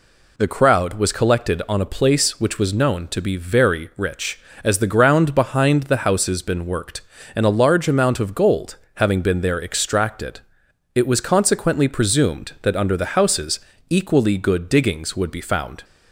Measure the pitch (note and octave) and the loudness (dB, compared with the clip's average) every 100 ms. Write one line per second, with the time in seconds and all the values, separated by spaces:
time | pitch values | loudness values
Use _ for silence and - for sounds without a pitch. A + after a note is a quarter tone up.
0 | _ _ _ - G#2 - C3+ G2+ F2+ G#2 | _ _ _ -4 -4 2 4 4 0 -2
1 | G2+ - A#2 A#2 - F2 - G2+ F#2+ - | -2 0 2 2 0 -4 -2 -2 -2 0
2 | C3+ C#3+ - - A2 - G2 G2+ C#3+ F2 | 2 2 -2 -2 -6 -2 -2 0 0 -2
3 | E2+ - F#2 F#2 F2 A#2 A#2+ D#2+ E2 - | -6 -6 -4 -6 0 2 2 0 -8 -8
4 | F#2+ - - - - - A2+ G#2 G#2+ G#2+ | -8 -6 -10 -10 -20 -4 -2 0 2 4
5 | C3 D3+ D#3 C#3 B2 C3+ C#3 D3 C#3 C3 | 4 4 4 2 0 0 2 2 0 -2
6 | G#2+ G2 - F#2 - F2 F2 F2 - - | 0 0 0 -4 -4 -6 -4 -8 -8 -16
7 | - - - - A2 G#2+ B2+ F3 D#3+ C3+ | -18 -20 -10 0 2 4 4 2 2 2
8 | B2+ A#2+ G2+ G2 G3+ A2 - - _ - | 2 0 -4 0 2 2 -4 -18 _ -2
9 | G#2+ F#2+ F#2 F2+ F2+ F2 E2 - - G#2 | 0 2 2 0 0 -2 -4 -6 -2 0
10 | G#2+ - C2 - _ _ _ _ _ B2 | -2 -6 -14 -14 _ _ _ _ _ -2
11 | B2+ A#2+ - F3+ A#2 - E3 D3 C#3 - | 0 -2 2 2 2 0 0 0 0 0
12 | G#2+ C3 A#2 C#2 - - G#2 F#2 G2 F#2 | 0 2 0 -2 -12 -4 -4 -2 -2 -2
13 | F2+ - G3 - D#2 - _ _ _ F3+ | -2 0 0 0 -4 -8 _ _ _ -2
14 | F#3+ D3+ G#2+ G2+ G2 F2+ E2+ C#3 B2 D#2 | 2 2 2 0 0 0 2 2 2 -4
15 | D#2+ - F2 F2 - F#2 B1+ C2+ - _ | -8 -6 -6 -6 -4 -4 -4 -14 -20 _
16 | _ | _